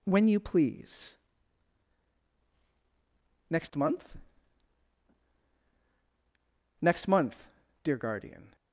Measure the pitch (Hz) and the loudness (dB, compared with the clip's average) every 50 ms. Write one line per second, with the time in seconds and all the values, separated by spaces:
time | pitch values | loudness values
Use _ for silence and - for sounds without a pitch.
0 | _ 202 185 202 220 220 208 208 - - - 180 151 123 - - - - - - | _ 2 2 4 4 4 4 2 -2 0 2 2 2 2 0 -8 -16 -16 -14 -14
1 | - - - _ _ _ _ _ _ _ _ _ _ _ _ _ _ _ _ _ | -14 -14 -16 _ _ _ _ _ _ _ _ _ _ _ _ _ _ _ _ _
2 | _ _ _ _ _ _ _ _ _ _ _ _ _ _ _ _ _ _ _ _ | _ _ _ _ _ _ _ _ _ _ _ _ _ _ _ _ _ _ _ _
3 | _ _ _ _ _ _ _ _ _ _ 165 165 - - - 143 139 156 349 359 | _ _ _ _ _ _ _ _ _ _ -4 -4 -4 -4 -4 -2 0 0 0 -2
4 | - - - - - - _ _ _ _ _ _ _ _ _ _ _ _ _ _ | -6 -18 -20 -20 -20 -20 _ _ _ _ _ _ _ _ _ _ _ _ _ _
5 | _ _ _ _ _ _ _ _ _ _ _ _ _ _ _ _ _ _ _ _ | _ _ _ _ _ _ _ _ _ _ _ _ _ _ _ _ _ _ _ _
6 | _ _ _ _ _ _ _ _ _ _ _ _ _ _ _ _ - 170 175 - | _ _ _ _ _ _ _ _ _ _ _ _ _ _ _ _ 2 2 2 2
7 | - - 196 190 147 110 - - - - _ _ _ _ _ _ _ 160 139 117 | 0 2 2 2 2 0 -6 -14 -20 -20 _ _ _ _ _ _ _ -4 -4 -2
8 | - 113 107 101 - - - - - - - _ _ _ | -4 -6 -6 -6 -10 -14 -18 -20 -20 -20 -20 _ _ _